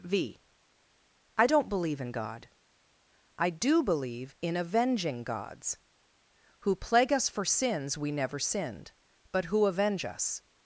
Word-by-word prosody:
V 190 +3 -1 1.0
I 225 +2 +8
don't 300 0 +4
believe 165 -8 -2
in 120 -1 -6
God. 115 -1 -7 0.9
I 170 +1 +2
do 265 - +3
believe 130 - -3
in 170 +1 -1
avenging 175 - 0
gods - - -5 0.8
Who 195 -1 +2
plague 240 +8 +4
us 270 -3 +4
for 205 - -4
sins 170 - +2
we 145 0 -3
never 145 -1 -3
sinned - - -2 0.4
But 185 0 0
who 210 +4 +3
avenge 200 -2 +1
us. - - -2
175 Hz, 135 wpm, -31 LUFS, 145-215 Hz, 1.0 s, I